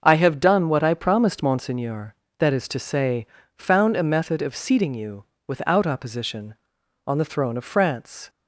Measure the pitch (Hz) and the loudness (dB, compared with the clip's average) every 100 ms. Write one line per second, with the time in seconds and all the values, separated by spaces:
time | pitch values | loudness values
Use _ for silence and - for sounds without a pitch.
0 | 160 156 175 143 180 196 165 151 156 165 | 4 6 4 4 4 4 2 2 2 0
1 | - 214 226 - 139 131 - 123 117 107 | 0 2 2 0 0 0 -4 -6 -6 -8
2 | 107 _ _ _ 156 135 - 131 - 143 | -12 _ _ _ 2 2 -4 -8 -4 -2
3 | 135 120 113 - _ _ - 190 220 208 | 0 -2 -6 -20 _ _ 2 4 4 2
4 | 160 156 165 160 143 - - 254 165 120 | 0 0 -2 -4 -4 -6 0 2 2 -4
5 | 107 101 - _ - 131 - 185 180 131 | -8 -12 -18 _ -10 -6 0 2 2 -4
6 | 123 117 113 110 104 107 _ _ _ _ | -6 -8 -8 -10 -12 -18 _ _ _ _
7 | - 143 156 - 131 120 - 202 185 120 | -4 -2 -2 -2 -2 -4 -2 0 2 0
8 | - - - _ | -10 -20 -20 _